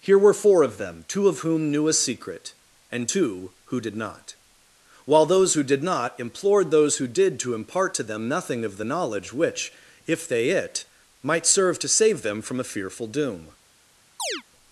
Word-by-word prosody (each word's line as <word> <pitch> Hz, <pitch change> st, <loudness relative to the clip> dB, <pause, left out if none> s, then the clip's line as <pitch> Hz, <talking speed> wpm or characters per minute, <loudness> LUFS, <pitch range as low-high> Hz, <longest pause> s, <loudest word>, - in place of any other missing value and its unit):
Here 195 Hz, 0 st, +6 dB
were 205 Hz, 0 st, +7 dB
four 200 Hz, -2 st, +5 dB
of -, -, -3 dB
them, 85 Hz, -3 st, -11 dB
two 200 Hz, +1 st, +1 dB
of 190 Hz, -, +1 dB
whom 160 Hz, -1 st, -1 dB
knew 150 Hz, +1 st, 0 dB
a 160 Hz, -, +2 dB
secret 155 Hz, -6 st, -1 dB, 0.4 s
and 120 Hz, 0 st, -5 dB
two 95 Hz, -, -2 dB
who 125 Hz, -2 st, -5 dB
did 110 Hz, -2 st, -8 dB
not, 110 Hz, -4 st, -10 dB, 0.7 s
while 155 Hz, +3 st, +6 dB
those 185 Hz, 0 st, +4 dB
who 150 Hz, -, +2 dB
did 140 Hz, +1 st, 0 dB
not 130 Hz, -10 st, -2 dB
implored 195 Hz, -, +1 dB
those 150 Hz, -1 st, +4 dB
who 135 Hz, -4 st, -4 dB
did 185 Hz, +10 st, +1 dB
to 125 Hz, -2 st, -3 dB
impart 185 Hz, -, -3 dB
to -, -, -2 dB
them 110 Hz, +1 st, -8 dB
nothing 125 Hz, -10 st, -4 dB
of 100 Hz, -3 st, -7 dB
the 105 Hz, -, -7 dB
knowledge 170 Hz, +10 st, -5 dB
which, -, -, -2 dB, 0.3 s
if -, -, -3 dB
they 455 Hz, -3 st, 0 dB
it, -, -, -2 dB, 0.4 s
might 165 Hz, +1 st, -1 dB
serve 180 Hz, 0 st, +5 dB
to 145 Hz, -, -3 dB
save 220 Hz, +4 st, +4 dB
them 105 Hz, +1 st, -5 dB
from 130 Hz, +3 st, -7 dB
a -, -, -3 dB
fearful 105 Hz, +4 st, -9 dB
doom. 110 Hz, -, -5 dB
150 Hz, 190 wpm, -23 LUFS, 120-190 Hz, 0.7 s, were